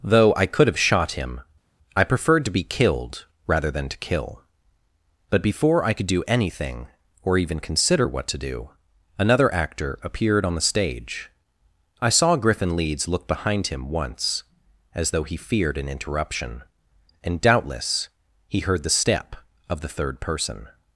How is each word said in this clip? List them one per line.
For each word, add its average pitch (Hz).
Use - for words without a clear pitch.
Though 110
I 95
could -
have 120
shot 90
him, 64
I 104
preferred 156
to 107
be 90
killed 65
rather 78
than 69
to -
kill. -
But 95
before 151
I 107
could 104
do 90
anything, 78
or 92
even 82
consider 127
what 65
to 71
do, 64
another 120
actor 78
appeared 104
on 87
the 80
stage. 67
I 117
saw 170
Griffin 101
Leeds 78
look 87
behind 101
him 67
once, -
as 82
though 80
he 80
feared 80
an 69
interruption, 67
and 85
doubtless 80
he 101
heard 92
the 82
step -
of 78
the 76
third 67
person. -